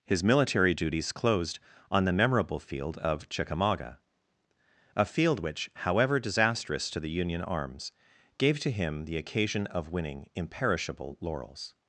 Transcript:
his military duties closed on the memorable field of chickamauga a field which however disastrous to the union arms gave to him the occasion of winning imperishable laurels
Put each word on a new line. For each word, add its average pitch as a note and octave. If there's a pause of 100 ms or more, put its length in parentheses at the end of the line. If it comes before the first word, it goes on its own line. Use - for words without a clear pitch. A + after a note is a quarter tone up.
his F2+
military G#2+
duties D#2
closed F#2+ (300)
on F#2+
the F#2
memorable G2+
field C#2+
of D2+
chickamauga E2+ (960)
a G#2
field D#3
which D#2
however B2+
disastrous A2
to -
the D#2
union E2+
arms D2+ (460)
gave D3
to D3+
him D#2+
the D#2+
occasion G#2
of E2
winning D2+
imperishable D#2+
laurels D2 (160)